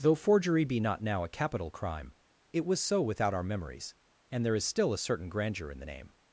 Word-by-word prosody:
Though 155 +1 +7
forgery 175 -2 +5
be 130 -5 0
not 110 -1 -1
now 105 -5 -1
a 85 - -6
capital 85 - -3
crime, - - -8 0.4
it 165 -1 0
was 185 0 +2
so 200 -2 +3
without 105 -5 0
our 90 - -2
memories, 90 -9 -6 0.4
and 125 -1 -1
there 115 -1 +2
is 105 - +1
still - - +2
a - - -2
certain 90 +2 -2
grandeur 105 -5 -3
in 70 -2 -12
the 70 - -12
name. - - -13
110 Hz, 230 wpm, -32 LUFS, -, 0.4 s, Though